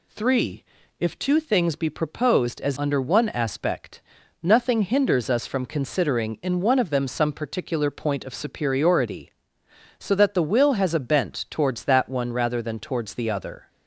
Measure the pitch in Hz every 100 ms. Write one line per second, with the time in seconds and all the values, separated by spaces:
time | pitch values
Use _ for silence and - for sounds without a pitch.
0 | _ - 220 262 113 101 _ _ _ _
1 | 170 - - 302 - 185 170 147 156 -
2 | 160 - 254 170 123 - 143 131 147 143
3 | 131 196 233 - 113 - 117 90 - -
4 | _ - _ _ 165 233 - 226 185 262
5 | 247 127 117 120 - 135 127 151 135 -
6 | 160 120 110 110 185 180 190 269 185 139
7 | 135 - 151 143 151 - - 156 147 -
8 | 151 139 131 - 135 - 143 135 160 170
9 | 113 90 - _ _ _ _ - - _
10 | - 190 202 185 151 220 285 214 185 156
11 | 120 151 92 - - - 143 123 - 131
12 | - 127 123 120 120 120 113 110 - 123
13 | 110 - 110 101 87 92 _ _